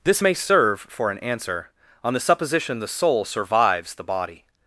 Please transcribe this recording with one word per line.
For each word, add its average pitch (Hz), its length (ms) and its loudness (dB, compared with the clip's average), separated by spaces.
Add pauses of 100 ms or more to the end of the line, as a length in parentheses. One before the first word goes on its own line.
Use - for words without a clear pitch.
This 196 200 2
may 190 120 4
serve 117 540 2
for 113 220 -2
an 101 100 -4
answer, 107 500 -6 (340)
on 120 100 0
the 127 60 0
supposition 151 600 0
the 104 80 -6
soul 127 380 0
survives 98 720 0
the - 80 -14
body. 90 420 -6 (200)